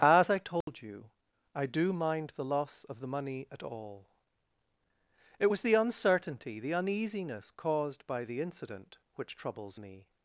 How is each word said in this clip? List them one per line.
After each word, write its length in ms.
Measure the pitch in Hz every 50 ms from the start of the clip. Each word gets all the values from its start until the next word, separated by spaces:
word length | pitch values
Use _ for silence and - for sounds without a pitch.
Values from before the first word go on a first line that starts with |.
| 143
'As 280 | 147 160 180 175 -
I 80 | 202 190
told 420 | - - 175 170 - - 135 -
you, 300 | 120 107 101 101 110 110 _ _ _ _ _ _ _ _ _
I 140 | 147 139
do 260 | 131 123 156 170 190 190
mind 400 | 170 165 160 160 160 156 147 -
the 80 | - 135
loss 440 | 135 143 143 147 143 - - - -
of 120 | 123 110
the 60 | 131
money 380 | 127 135 143 139 139 135 131 139 _
at 100 | 135 -
all. 460 | - - 123 113 110 104 101 101 95 _ _ _ _ _ _ _ _ _ _ _ _ _ _ _ _ _ _ _ _ _ _ _ _ _ - _
It 120 | 208 208
was 120 | 208 190
the 140 | - 240 220
uncertainty, 880 | 220 226 240 240 - - 202 185 180 - 175 139 123 - 131 107 107
the 120 | 110 139
uneasiness 800 | 165 175 185 196 202 208 220 214 208 202 185 151 117 104 - -
caused 560 | _ - - 160 156 151 147 147 131 - -
by 160 | - 131 120
the 180 | 123 113 120 123
incident 560 | 160 180 - - - - 107 95 95 _ - _ _ _ _
which 180 | - 127 - -
troubles 460 | - - 135 101 113 104 101 -
me. 300 | 113 104 98 95 95 95 _ _ _